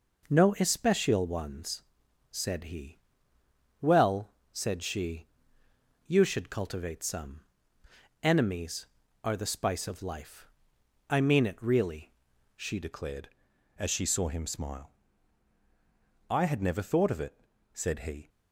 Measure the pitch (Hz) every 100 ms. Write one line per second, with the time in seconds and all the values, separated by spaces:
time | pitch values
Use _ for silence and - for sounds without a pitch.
0 | _ _ _ 147 196 202 185 - 233 202
1 | - 104 87 85 76 69 - - _ _
2 | _ _ _ - - 85 78 82 69 -
3 | _ _ _ _ _ _ _ _ 143 170
4 | 107 98 107 _ _ - 113 87 - 107
5 | 87 80 - _ _ _ _ _ _ _
6 | _ 180 190 - 90 - 95 92 87 80
7 | - 90 73 73 _ _ _ _ - -
8 | _ _ 156 165 110 87 82 - - _
9 | _ _ 110 104 101 - 101 90 - 90
10 | 92 80 71 - - _ _ _ _ _
11 | - 139 139 143 113 - 117 127 92 78
12 | - _ _ _ _ _ - 104 82 -
13 | 76 69 - _ _ _ _ - 101 -
14 | 92 - 85 82 80 - 71 69 69 _
15 | _ _ _ _ _ _ _ _ _ _
16 | _ _ _ 123 170 131 95 87 95 156
17 | 196 87 71 _ _ _ _ - 90 76
18 | - 73 - _ _